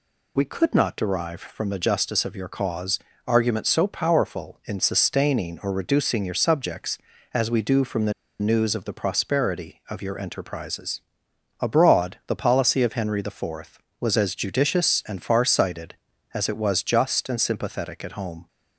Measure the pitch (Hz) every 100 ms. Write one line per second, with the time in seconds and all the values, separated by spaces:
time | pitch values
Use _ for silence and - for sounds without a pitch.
0 | _ _ _ 135 147 - 330 180 90 -
1 | 104 92 85 85 - - 104 98 110 101
2 | - 101 - 95 92 - 98 85 95 -
3 | _ _ - 120 120 110 - - - -
4 | 165 160 104 95 82 - - 98 - 92
5 | - 139 147 131 85 85 101 95 92 143
6 | - 113 95 90 - 156 101 82 - -
7 | _ _ _ 120 113 117 107 135 131 110
8 | 107 - _ - 104 113 110 104 98 -
9 | 98 92 - 143 117 87 85 - - 107
10 | 98 98 98 - 85 85 78 - 73 -
11 | _ _ _ _ _ _ 117 147 170 98
12 | 90 - - 113 123 127 127 139 120 -
13 | 107 104 101 - 92 80 82 _ _ _
14 | 117 113 98 - 98 127 147 180 - -
15 | - 95 - 117 123 - 95 82 82 -
16 | _ _ _ 107 - 104 107 95 - 117
17 | 127 - - 117 - 107 101 - 87 85
18 | 92 - 95 82 87 _ _